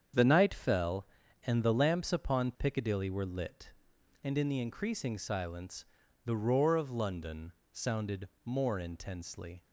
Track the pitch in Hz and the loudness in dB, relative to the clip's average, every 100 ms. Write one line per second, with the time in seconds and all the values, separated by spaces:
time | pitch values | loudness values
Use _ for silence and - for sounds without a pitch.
0 | _ 123 123 160 196 - - 95 85 95 | _ 4 6 8 6 2 0 2 2 -2
1 | - _ _ _ - 117 113 113 147 175 | -6 _ _ _ 0 2 4 4 4 2
2 | - 170 - 131 123 - 143 139 110 101 | -2 -2 0 0 0 -2 -2 0 -2 0
3 | 95 95 95 90 85 - - - _ _ | 0 -2 -2 -4 -6 -8 -20 -20 _ _
4 | _ _ 139 139 147 139 117 - 214 226 | _ _ -4 0 0 0 -2 -4 -6 -4
5 | 127 107 - 101 87 85 92 - - _ | -4 -6 -4 -2 -2 -6 -10 -12 -16 _
6 | _ _ 120 113 110 131 151 165 143 117 | _ _ -4 0 2 4 4 2 0 -2
7 | 104 87 82 80 82 _ _ - 127 110 | -2 -2 -6 -8 -12 _ _ -6 -2 -2
8 | 104 98 95 _ 117 131 131 98 85 85 | -2 -6 -8 _ -6 0 0 0 -4 -6
9 | - 90 87 - 90 87 _ | -8 -8 -8 -10 -12 -12 _